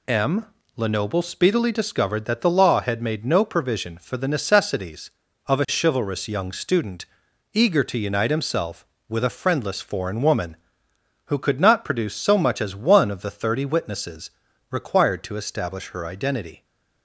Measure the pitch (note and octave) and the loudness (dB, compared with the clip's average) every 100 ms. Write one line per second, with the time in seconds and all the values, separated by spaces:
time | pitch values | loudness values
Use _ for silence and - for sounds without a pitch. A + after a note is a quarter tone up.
0 | - A2+ A2+ G3 - _ _ - A2+ G#2+ | 0 0 2 -2 -4 _ _ -4 0 0
1 | G#2 E3+ F3 - F#3 A3+ A#3 A3+ G3+ - | 0 -2 -2 2 4 4 0 -2 -4 -2
2 | G2 A2 A2 A#2 F3 F3+ F#3+ A#2+ A#2+ A2 | 0 0 -2 0 2 4 6 4 0 -2
3 | A2+ A2 A#2 F3 G#3+ F3 C3 G#2+ F2+ E2 | -2 -2 2 2 2 -2 -2 -4 -4 -12
4 | - B2+ C3+ D3 - G#3 - A#2+ F2 D#2 | -8 -4 -2 -2 4 4 4 -4 -6 -12
5 | - _ _ _ - C3+ C3+ - E3 C3 | -20 _ _ _ -2 0 0 0 2 2
6 | G2+ F#2 - G2+ F#2 - - F3+ A2+ F2 | -2 -4 -4 -4 -4 -8 0 0 0 -10
7 | - _ _ _ _ G#3 A3+ D#3 A#2+ A#2+ | -16 _ _ _ _ 0 2 2 0 -2
8 | G2+ G2+ A2+ D#3 - A2 E2+ - _ _ | -2 0 0 0 -2 -4 -4 -8 _ _
9 | _ A2+ A#2+ - F3+ D#3+ G2+ - - G2 | _ -2 -2 -2 0 0 -2 -6 -6 -4
10 | F#2 A2 C#3+ C3 E2+ D#2+ _ _ _ _ | -2 0 2 2 -2 -10 _ _ _ _
11 | _ _ _ C#3+ - B2+ F#3+ A3+ - B2 | _ _ _ -2 0 4 4 4 0 -4
12 | G#2+ - - G#3 C#3+ - G#2 F#2+ B2+ G3 | -4 -2 2 4 2 0 -4 -2 4 6
13 | A2 G2 G2+ - A2+ A#2 C#3 D#3+ - G2+ | 6 -2 -6 -4 -2 0 0 -2 -2 -8
14 | - D#2+ - _ _ _ _ B2+ - F#3+ | -8 -12 -16 _ _ _ _ -8 0 2
15 | C3+ F2+ - G#2 - - F2 F#2 - F#2 | 2 0 -6 -8 -6 -6 -6 -6 -10 -8
16 | E2+ F#2+ C3+ C3 E2+ - _ _ _ _ | -8 -4 -4 -4 -6 -16 _ _ _ _